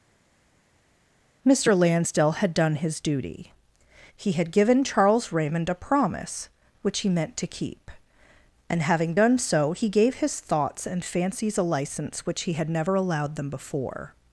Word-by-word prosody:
Mister 260 -4 +6
Lansdell 170 -3 +3
had 180 +2 -1
done 160 -2 +2
his 155 0 -3
duty. 145 -5 -5 0.6
He 200 - -2
had 175 -2 -2
given 250 +8 +5
Charles 225 -1 +3
Raymond 165 +1 -1
a 180 - 0
promise 280 +9 -2 0.3
which 200 -2 -1
he 205 - -1
meant 165 -4 -1
to - - -3
keep; - - -10 0.8
and 170 -1 0
having 165 -1 +1
done 230 +7 +5
so, 155 - +1
he 215 +6 -2
gave 215 +5 +4
his 305 0 -2
thoughts 150 -5 -2
and 180 -2 -5
fancies 195 +4 -3
a 200 - +2
license 155 -3 -4
which 170 -1 -3
he 180 - -3
had 160 -1 -3
never 165 +4 0
allowed 160 -5 -1
them 145 -2 -6
before. 135 -2 -8
175 Hz, 155 wpm, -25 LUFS, 160-205 Hz, 0.8 s, Mister